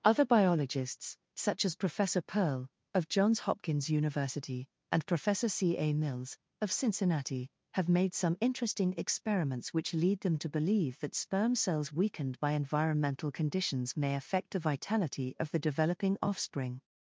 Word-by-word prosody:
Other 225 +7 +7
biologists, 160 - +2 0.2
such - - 0
as 180 -4 0
Professor 190 0 0
Pearl, 145 -9 -1 0.3
of 175 -4 +2
Johns 210 +3 +4
Hopkins 150 -7 -1
University, 140 -3 -1 0.2
and 165 - +3
Professor 200 - +1
C 180 -4 +1
A 150 0 +1
Mills, 135 -4 -3 0.2
of 210 -3 -1
Cincinnati, 160 - 0 0.2
have 185 -2 0
made 180 +1 +4
some 175 -2 +1
interesting 225 -6 +1
experiments 160 - -1
which 160 +1 -1
lead 180 +4 +2
them 170 -5 +1
to 160 - -4
believe 155 -2 0
that 150 - -5
sperm 210 +5 +1
cells 160 -10 +1
weakened 150 -6 -1
by 145 0 +1
environmental 150 0 0
conditions 150 -5 -1
may 140 -1 +1
affect 185 +7 -2
the 190 - -1
vitality 155 -3 -1
of 155 -2 -3
the 165 - +1
developing 160 +6 +1
offspring. 130 -10 -2
160 Hz, 150 wpm, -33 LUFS, 145-190 Hz, 0.3 s, Other